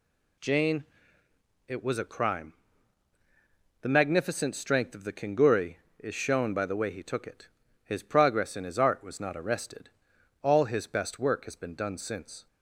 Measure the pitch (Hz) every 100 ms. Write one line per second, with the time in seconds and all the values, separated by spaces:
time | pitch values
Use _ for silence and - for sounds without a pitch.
0 | _ _ _ _ - 143 156 156 - _
1 | _ _ _ _ _ _ - 123 117 113
2 | 107 - 113 90 78 _ _ _ _ _
3 | _ _ _ _ _ _ _ _ 127 143
4 | 147 175 175 160 139 - - 135 117 107
5 | 101 - 104 101 143 107 87 82 _ _
6 | 107 - - 135 117 98 95 101 107 92
7 | - 120 - - - _ _ _ _ 104
8 | - 151 147 110 95 101 90 90 131 -
9 | 98 - 101 85 90 117 - - - _
10 | _ _ _ _ 139 151 127 113 - 104
11 | 95 - 135 120 - - 87 82 104 90
12 | - 87 78 - _ _